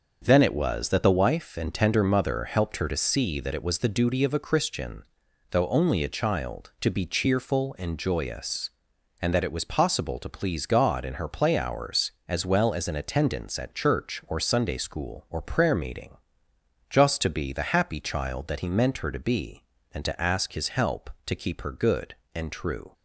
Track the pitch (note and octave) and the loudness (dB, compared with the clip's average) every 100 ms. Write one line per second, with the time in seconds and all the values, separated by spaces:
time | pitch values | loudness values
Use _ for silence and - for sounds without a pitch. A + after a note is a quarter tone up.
0 | _ _ - C#3 A#2 C#2 C2+ A1+ - F#2+ | _ _ 6 8 8 2 -2 -2 0 4
1 | G2+ F#2 G2+ D#3+ - - D#2+ - A2 A2 | 6 6 4 2 -6 -6 -6 2 2 4
2 | G2 G2+ E2+ A#1 A#1+ - G#2+ - D2+ C#2+ | 4 4 2 -4 -2 0 0 -2 -2 -2
3 | - - A2+ D2 C2+ C#2+ D2+ F2 A#2 G2+ | 0 0 0 -2 -4 -4 -2 0 0 2
4 | A#2+ C3 C3+ C#3+ - D#3 - - B1 G#1+ | 2 2 0 -2 0 0 0 -6 -8 -10
5 | - _ _ _ _ F2+ F2+ C3 F3 G2 | -18 _ _ _ _ 0 2 2 4 2
6 | C#2+ - A2+ F2+ B1+ G1+ - _ A2+ F#2+ | 0 -2 -2 0 -4 -8 -16 _ -2 0
7 | F2+ - C3+ B2+ - C3+ C3+ - F2 D#2+ | -2 0 2 0 0 -2 -2 -6 -6 -2
8 | F#2 E2+ C2 G#1+ - - - _ _ _ | 0 0 -2 -6 -8 -8 -8 _ _ _
9 | _ _ F2 F2 E2 D#2+ - - F3 - | _ _ 0 0 0 -4 -4 2 2 0
10 | C#2+ B1+ - - G2 D#2+ - A2+ C3 C2 | -4 -6 -8 -6 -4 -4 2 2 4 0
11 | B1+ C2+ D#2 - D#3 C#3 B1 A1+ A#1 - | -6 -6 -8 0 0 2 -2 -6 -4 -2
12 | - _ - E2+ F#2 F#2+ A2+ E2+ - D2+ | -2 _ -6 -4 2 4 4 2 -2 -4
13 | - C#3+ D3+ B1 G#1 - B1+ - D3+ G#2 | 0 2 2 0 -6 -8 -8 -2 2 0
14 | - - - D#2+ - A#2+ G#2 B1+ - D2+ | -2 -14 -4 -4 0 0 0 -4 -6 -6
15 | C2 C2+ _ E2 - - E3+ G#2+ C2 - | -8 -10 _ -8 -2 2 4 4 -2 -8
16 | - - _ _ _ _ _ _ _ C3+ | -14 -20 _ _ _ _ _ _ _ 4
17 | C#3+ - F2+ D#2 C#2 C2 D2 F2 - D2+ | 4 4 -2 -2 -4 -4 0 0 0 -6
18 | - D#2+ C2 C2 D2+ D2 F2 F#2+ B2+ B2+ | -4 -4 -2 -6 -6 -4 0 2 2 0
19 | D2+ C2 C2+ A#2+ A#1+ - _ _ _ D#2+ | -4 -4 -2 -2 -4 -12 _ _ _ -8
20 | D2+ - F2 F#2 - D#2+ - - G#2 A1+ | -6 -2 -2 0 -2 -6 -4 -2 -2 -2
21 | - - - F#2 - E2+ D2 C2+ A#2 D2 | -10 -14 -6 -4 -4 -4 -8 0 2 2
22 | - - _ E2+ D#2+ - F2 A#1+ - _ | -4 -18 _ -8 -6 -4 -4 -6 -10 _